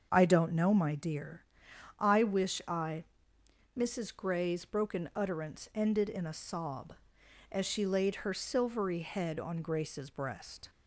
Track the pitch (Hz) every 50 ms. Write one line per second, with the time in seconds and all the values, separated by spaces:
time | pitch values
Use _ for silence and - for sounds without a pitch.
0 | _ _ - 185 185 170 185 165 165 - 165 165 170 190 214 202 165 147 151 143
1 | - 170 151 143 - - - - _ _ _ _ - - - - - - - -
2 | 208 208 202 214 233 214 196 190 185 185 - - - - 175 170 160 160 156 160
3 | - _ _ _ _ _ _ _ _ _ _ _ _ _ _ 247 240 240 - 254
4 | 214 - - - - 185 180 175 180 175 175 175 - _ - 208 214 208 - 180
5 | 170 - _ - 202 190 175 156 156 156 - - - - - 214 214 214 214 208
6 | 208 214 - 196 175 156 156 - - - - 170 165 147 135 123 - 160 - -
7 | _ - _ _ - - - - - - - 190 190 - - 220 202 190 190 190
8 | 190 196 190 - - 208 190 - - - - 247 247 240 233 240 202 190 175 170
9 | 160 - - 208 175 165 156 151 107 165 170 165 156 165 160 156 156 - - 151
10 | 131 139 _ - 139 131 110 - - - - - - - _ _ _